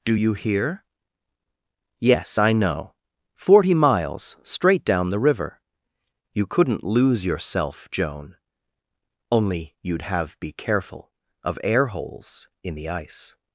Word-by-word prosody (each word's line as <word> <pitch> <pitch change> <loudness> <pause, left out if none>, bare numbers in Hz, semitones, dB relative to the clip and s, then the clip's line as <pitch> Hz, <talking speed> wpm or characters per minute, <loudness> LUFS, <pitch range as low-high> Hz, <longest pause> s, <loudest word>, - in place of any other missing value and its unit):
Do 115 - +2
you 110 0 +2
hear?" 100 -1 -2 1.2
"Yes 125 -2 +3
I 105 +1 +5
know" 105 -5 -1 0.4
"Forty 190 -1 +7
miles 140 - +2
straight 185 0 +3
down 90 -1 +1
the 100 +2 -2
river. 145 +4 0 0.7
You 105 - 0
couldn't 125 - +1
lose 120 +2 +2
yourself, 90 - -2
Joan. 75 -1 -5 1.0
Only 95 -8 0
you'd 85 -3 -4
have - - -4
be 75 - -9
careful - - -4 0.3
of - - -4
air 130 +5 +3
holes 90 - -6 0.2
in 90 -4 -7
the 75 +2 -9
ice." 85 -4 -6
105 Hz, 125 wpm, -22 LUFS, 90-125 Hz, 1.2 s, Forty